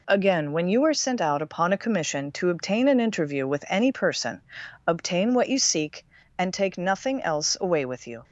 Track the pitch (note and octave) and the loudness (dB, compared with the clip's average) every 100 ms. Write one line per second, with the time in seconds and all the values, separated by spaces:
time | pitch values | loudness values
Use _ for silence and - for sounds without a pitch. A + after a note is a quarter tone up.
0 | - G3+ G3 F3 D3 D#3 F3 A3 D#4 D4 | 2 2 4 2 0 0 2 2 2 2
1 | C4+ B3 D#3+ C#3+ D#3 - F3 G3 A3+ G3 | -2 0 0 0 -2 0 0 0 0 -2
2 | D3 C#3+ C#3+ - F3+ F3 - G#3 C4+ C4 | -2 -4 -6 -2 -2 0 -2 2 4 4
3 | A3+ G3+ D3 C#3+ C3+ C#3+ - F#3+ C4 - | 2 0 -2 -2 -2 -2 -2 0 0 2
4 | F3+ C#3 A#2+ G2 _ - - - - E3+ | 0 0 -6 -8 _ -16 -16 -4 -2 0
5 | - F3 A3 B3 A3 C4 - D#3+ D3+ - | -2 0 2 2 2 2 2 0 -2 -8
6 | _ - _ - F3+ - G3 F#3 F3+ G3 | _ -20 _ -4 -4 0 -2 0 -2 0
7 | C4+ C4+ - D3+ D#3 - F#3 E3 B2+ B2+ | -2 -2 -2 -2 -2 -2 2 0 0 -6
8 | B2 A#2 - | -10 -14 -14